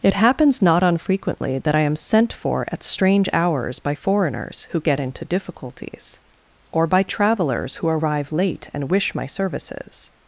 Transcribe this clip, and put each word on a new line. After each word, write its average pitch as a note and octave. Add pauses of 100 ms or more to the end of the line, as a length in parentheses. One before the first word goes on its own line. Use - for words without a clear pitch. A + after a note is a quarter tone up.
"It G3
happens B3+
not F3
unfrequently E3+
that D3+
I D#3
am D3+
sent A3+
for B2+
at -
strange G3
hours E3
by D3
foreigners E3+
who D#3+
get D3+
into C3
difficulties, - (500)
or E3
by F#3
travelers F#3
who E3
arrive D3+
late F3
and C#3+
wish G3
my B2+
services. - (140)